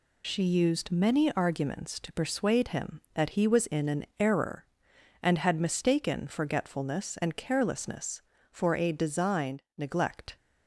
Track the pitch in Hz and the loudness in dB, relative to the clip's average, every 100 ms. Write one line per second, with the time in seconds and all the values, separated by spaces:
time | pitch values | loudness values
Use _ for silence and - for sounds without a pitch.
0 | _ _ - - 185 175 170 165 - 175 | _ _ -8 0 2 4 4 2 -2 2
1 | 202 269 311 - 175 165 143 - - - | 4 4 4 2 0 0 -2 -4 -10 -12
2 | - - 160 - 208 233 247 147 - 151 | -8 -4 -4 0 2 2 2 -4 -6 -12
3 | _ - 156 - 214 233 - 151 147 147 | _ -2 0 2 4 4 4 0 0 -2
4 | - - 208 190 - - _ _ _ _ | -4 0 2 2 0 -6 _ _ _ _
5 | - _ 175 170 180 160 170 - 254 285 | -20 _ 0 2 2 2 -2 0 0 2
6 | - 135 139 - 147 151 - 139 135 156 | 0 -4 -6 -6 -2 -2 -2 -6 -4 -4
7 | - - 170 - - 262 214 - - - | -6 -4 -4 -4 -2 0 0 -2 -8 -10
8 | - - _ _ _ - 175 165 170 151 | -10 -12 _ _ _ -2 0 2 0 0
9 | 160 151 185 175 135 135 _ - 143 175 | -2 0 0 0 -2 -6 _ -10 -4 0
10 | 151 - - - _ _ | -2 -4 -20 -20 _ _